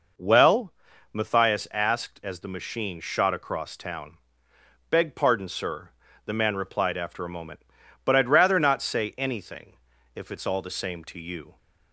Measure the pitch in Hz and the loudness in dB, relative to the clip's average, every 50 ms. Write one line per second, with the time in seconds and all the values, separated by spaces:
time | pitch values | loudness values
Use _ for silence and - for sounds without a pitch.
0 | _ _ _ - 92 95 110 123 135 156 196 254 220 180 _ _ _ _ - - | _ _ _ -8 2 6 8 8 8 8 6 4 -2 -8 _ _ _ _ -20 -20
1 | _ _ - 107 104 - - 117 113 113 107 101 - - - 104 107 110 117 120 | _ _ -6 -6 -4 2 2 4 4 4 2 0 -4 -6 -4 -2 0 0 0 -2
2 | - - _ - - 101 92 87 - 95 92 92 - - - 120 110 101 90 82 | -4 -14 _ -10 -10 -8 -8 -8 -10 -10 -8 -8 -10 -8 -6 -6 -6 -6 -6 -8
3 | - - - - 101 95 92 85 - - 95 80 78 - - - - 92 85 80 | -10 -6 0 0 2 2 0 -2 -6 -6 -6 -6 -6 -8 -12 -12 -10 -8 -8 -8
4 | 76 76 85 _ _ _ _ _ _ _ _ _ _ _ _ _ _ _ - 165 | -10 -14 -20 _ _ _ _ _ _ _ _ _ _ _ _ _ _ _ 2 2
5 | 170 151 _ - 147 131 120 104 95 90 - - 98 87 78 76 92 95 _ _ | 2 0 _ 2 2 2 2 2 -2 -8 -8 -6 -4 -4 -6 -6 -10 -18 _ _
6 | _ _ - _ _ - 107 110 110 107 101 98 95 - - 104 98 90 87 87 | _ _ -20 _ _ -6 -2 0 0 0 0 -2 -6 -4 -2 0 0 0 -2 -4
7 | 87 85 - - 90 87 87 85 82 80 76 _ _ _ _ _ _ - - _ | -8 -8 -8 -10 -10 -8 -8 -10 -10 -12 -16 _ _ _ _ _ _ -20 -20 _
8 | _ - 131 135 127 120 139 160 180 185 190 180 151 143 139 131 - - - 120 | _ 2 4 4 4 6 6 6 6 6 4 2 2 2 2 0 -2 -4 -2 -2
9 | 107 107 - - 135 131 127 104 - - - - - - _ _ _ _ _ _ | -2 -2 -4 -6 -4 -4 -4 -6 -8 -12 -16 -16 -16 -20 _ _ _ _ _ _
10 | _ _ _ - 92 - 101 87 - 107 95 95 82 90 - - - 92 87 85 | _ _ _ -14 -10 -10 -10 -6 -2 -2 -2 -2 -4 -6 -8 -6 -6 -6 -8 -8
11 | 80 - - 85 82 85 87 80 76 78 - _ _ _ _ _ _ _ | -12 -14 -14 -14 -10 -10 -10 -10 -10 -14 -20 _ _ _ _ _ _ _